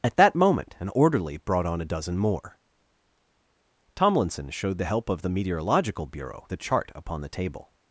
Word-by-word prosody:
At 120 Hz, -1 st, 0 dB
that 200 Hz, -, +9 dB
moment 185 Hz, +2 st, +3 dB
an 95 Hz, -, -6 dB
orderly 115 Hz, -, +3 dB
brought 90 Hz, 0 st, -1 dB
on 85 Hz, 0 st, -2 dB
a 85 Hz, -, -5 dB
dozen 80 Hz, +2 st, -4 dB
more. 100 Hz, -6 st, -2 dB, 1.4 s
Tomlinson 70 Hz, -2 st, +2 dB
showed 95 Hz, +5 st, -4 dB
the -, -, -1 dB
help 115 Hz, +2 st, -2 dB
of 95 Hz, -, -2 dB
the 95 Hz, -, -3 dB
Meteorological 90 Hz, -4 st, 0 dB
Bureau -, -, -12 dB
the -, -, -6 dB
chart -, -, -1 dB
upon 80 Hz, -3 st, -9 dB
the 70 Hz, -, -10 dB
table. 90 Hz, -1 st, -7 dB
90 Hz, 175 wpm, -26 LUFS, 85-105 Hz, 1.4 s, that